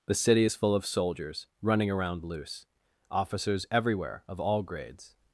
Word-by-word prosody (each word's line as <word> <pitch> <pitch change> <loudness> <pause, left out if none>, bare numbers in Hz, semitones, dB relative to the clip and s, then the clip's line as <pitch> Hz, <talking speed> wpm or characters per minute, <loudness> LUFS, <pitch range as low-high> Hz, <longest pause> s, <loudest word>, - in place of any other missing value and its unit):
The 100 - +2
city 115 +1 +6
is 110 - +2
full 105 -2 +3
of 100 -1 0
soldiers, 90 -2 -3 0.2
running 110 -1 +3
around 90 -3 -2
loose. 85 -3 -9 0.4
Officers 100 -2 -1
everywhere, 115 -5 0
of - - -10
all 105 0 +1
grades. 90 - -12
100 Hz, 155 wpm, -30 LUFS, 90-110 Hz, 0.4 s, city